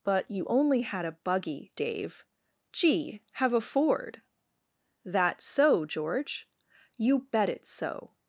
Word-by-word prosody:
"But 195 Hz, -1 st, +1 dB
you 195 Hz, -3 st, -3 dB
only 270 Hz, 0 st, +4 dB
had 190 Hz, -7 st, -4 dB
a 165 Hz, -, -3 dB
buggy, 165 Hz, -2 st, -4 dB
Dave! 440 Hz, -2 st, -4 dB, 0.5 s
Gee! 310 Hz, -, +2 dB
have 255 Hz, -2 st, +1 dB
a 235 Hz, -, +4 dB
Ford!" 290 Hz, -, 0 dB, 0.8 s
"That 180 Hz, -2 st, +1 dB
so, 280 Hz, -, +4 dB
George?" 155 Hz, -, -4 dB, 0.5 s
"You 260 Hz, +3 st, +2 dB
bet 215 Hz, -3 st, +3 dB
it's -, -, -7 dB
so! -, -, -6 dB
230 Hz, 130 wpm, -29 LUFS, 185-280 Hz, 0.8 s, only